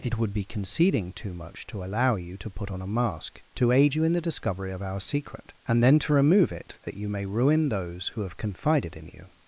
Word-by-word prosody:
It 120 -2 -3
would 110 -3 -2
be 105 -1 -3
conceding 100 - +2
too 100 -2 -5
much 85 +1 -11
to 100 -4 -8
allow 115 +6 0
you 90 -1 -9
to 105 - -9
put 100 +1 -9
on 95 -1 -7
a 95 - -8
mask 105 -6 -3
to 125 -1 +2
aid 140 +2 +4
you 160 +1 +1
in 165 - +2
the 175 - 0
discovery 95 - 0
of 95 0 -8
our 95 0 -5
secret, 145 +8 +2
and 115 0 +2
then 135 +5 +7
to 150 - +3
remove 155 +7 +4
it - - -12
that - - -9
you 105 +1 -6
may 100 -1 -4
ruin 135 +10 +2
those 90 -6 -4
who 110 - -7
have 95 -5 -8
confided 110 - -2
in - - -13
you. - - -18
105 Hz, 240 wpm, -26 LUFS, 95-140 Hz, -, then